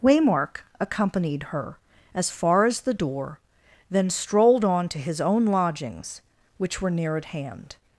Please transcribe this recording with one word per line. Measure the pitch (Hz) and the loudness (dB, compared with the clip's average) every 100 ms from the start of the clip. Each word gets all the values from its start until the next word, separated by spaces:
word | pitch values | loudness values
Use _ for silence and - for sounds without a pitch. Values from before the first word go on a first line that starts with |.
Waymark | 247 302 294 151 143 - _ _ | 6 6 4 2 -2 -8 _ _
accompanied | 196 - 196 190 165 143 | -6 -2 -2 0 -2 -4
her | - 151 123 - _ _ _ | -6 -8 -8 -14 _ _ _
as | 185 175 | -4 -4
far | - 170 180 | -2 2 4
as | 226 233 | 4 0
the | - | -4
door, | 226 156 135 135 151 _ _ _ _ _ | -2 -4 -4 -10 -12 _ _ _ _ _
then | 190 185 | 0 0
strolled | - - 208 233 247 | -4 0 6 6 6
on | 208 180 175 | 2 0 -2
to | 151 | -6
his | 135 156 | -6 -2
own | 151 214 220 | 0 2 2
lodgings, | 196 175 156 127 82 - - _ _ _ _ | 2 0 -2 -10 -10 -16 -18 _ _ _ _
which | 185 - | -6 -4
were | 185 | -2
near | 170 160 156 | -2 -2 -4
at | 156 | -6
hand. | 156 139 95 - - _ | -10 -10 -14 -18 -20 _